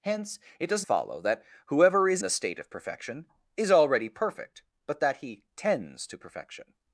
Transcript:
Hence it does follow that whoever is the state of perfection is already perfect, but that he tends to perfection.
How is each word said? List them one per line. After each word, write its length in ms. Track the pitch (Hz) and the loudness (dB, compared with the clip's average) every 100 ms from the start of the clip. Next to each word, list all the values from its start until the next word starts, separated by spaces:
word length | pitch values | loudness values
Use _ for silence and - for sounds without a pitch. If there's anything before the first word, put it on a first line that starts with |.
Hence 360 | 202 208 208 - - - | -4 -6 -6 -14 -20 -10
it 80 | 170 | -4
does 180 | 208 | -2
follow 400 | - 92 52 71 | 0 -2 -2 -4
that 200 | 95 113 _ - - | -2 -2 _ -20 -2
whoever 420 | 143 185 196 190 | 6 6 6 2
is 140 | 185 | 0
the 80 | 92 | -2
state 300 | - 98 85 | -2 -4 -6
of 100 | - | -12
perfection 580 | 95 - - - 127 165 _ _ - | -10 -10 -10 -10 -12 -14 _ _ -4
is 140 | 214 | 4
already 380 | 180 147 123 110 | 6 6 2 0
perfect, 540 | - 214 - - - _ _ - | -4 -4 -4 -18 -20 _ _ -10
but 140 | 143 | -2
that 160 | 143 135 | 0 -2
he 280 | 131 104 _ | -12 -16 _
tends 520 | - 208 160 80 67 - | -6 -2 -2 -4 -14 -16
to 100 | 90 | -16
perfection. 580 | 87 - - - - _ _ | -14 -14 -14 -18 -20 _ _